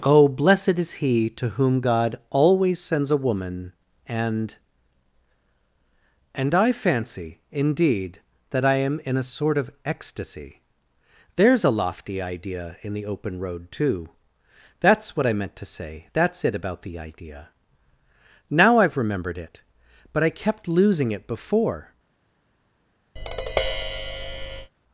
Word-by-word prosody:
Oh, 145 +1 +8
blessed 185 +7 +3
is 170 -1 -1
he 120 -6 +1
to 120 +2 -4
whom 130 +2 +2
God 115 -2 +1
always 180 +5 +4
sends 150 -5 -1
a 150 - +5
woman 95 -8 -4 0.4
and... 115 -2 -3 1.8
and 140 +4 -1
I 215 +7 +5
fancy, 120 - -3
indeed, 140 - 0 0.3
that 130 -1 -1
I 135 0 +5
am 135 +3 -1
in 130 -1 -2
a 130 - 0
sort 150 +4 0
of 135 - -4 0.2
ecstasy. - - -5 0.7
There's 225 +6 +6
a - - +6
lofty 100 -3 -3
idea 90 -1 -8
in 105 -2 -8
the 105 0 -6
open 100 -2 -7
road 90 -2 -9
too! 95 - -2 0.7
That's 215 +3 +4
what 145 -5 +1
I 115 - +2
meant 100 -3 -5
to - - -9
say, 80 0 -7
that's 175 +2 +1
it - - +1
about 90 -3 -7
the 85 -4 -11
idea. 80 -2 -15 1.0
Now 210 +10 +7
I've 170 -9 +4
remembered 95 -7 -3
it, 85 -2 -14 0.5
but 155 - +1
I 160 - +3
kept 215 +2 -4
losing 170 - +3
it 100 -3 -8
before. 210 - -2
130 Hz, 130 wpm, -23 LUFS, 95-160 Hz, 1.8 s, Oh